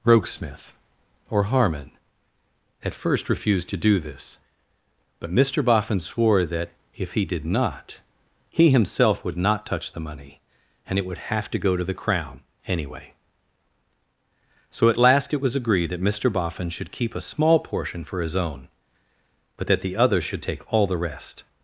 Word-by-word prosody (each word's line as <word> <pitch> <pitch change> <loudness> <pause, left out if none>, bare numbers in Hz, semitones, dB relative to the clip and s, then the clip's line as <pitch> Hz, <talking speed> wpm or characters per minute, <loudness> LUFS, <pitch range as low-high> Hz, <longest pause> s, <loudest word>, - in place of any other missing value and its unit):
Rokesmith 115 -5 +2 0.6
(or 105 -1 +2
Harmon) 100 - +1 0.9
at - - -4
first - - -1
refused 95 -4 0
to 100 - -3
do 105 +2 +4
this, 75 -4 -11 0.8
but 85 - -8
Mister 135 - +3
Boffin 110 -5 +3
swore 105 +2 +3
that 85 0 -4 0.2
if - - -6
he - - +1
did - - -4
not - - -2 0.5
he 165 -2 +6
himself 115 -8 +3
would - - -5
not 105 +3 +1
touch - - -4
the - - -9
money, 75 -3 -11 0.5
and 95 - -2
it 100 - 0
would 90 -1 -8
have 110 -1 -2
to - - -1
go 95 -2 +1
to 90 - -2
the 95 +2 -3
Crown 80 -11 -3 0.2
anyway. 80 -8 -5 1.6
So 115 - +4
at 115 - +1
last 130 +4 +5
it 140 - -3
was 135 -2 0
agreed 105 -10 +1
that 90 -1 -5
Mister 105 +5 +1
Boffin 90 -3 -3
should 85 +1 -7
keep 120 -2 -3
a - - -2
small 160 +1 +5
portion 85 - -6
for 90 +2 -5
his 80 +2 -2
own, 75 -8 -4 0.9
but - - -6
that - - +3
the 95 +1 -5
other 115 -6 +4
should 80 - -4
take - - -7
all 105 -2 +4
the 95 -1 -2
rest. 85 -3 -6
95 Hz, 170 wpm, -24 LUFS, 85-115 Hz, 1.6 s, he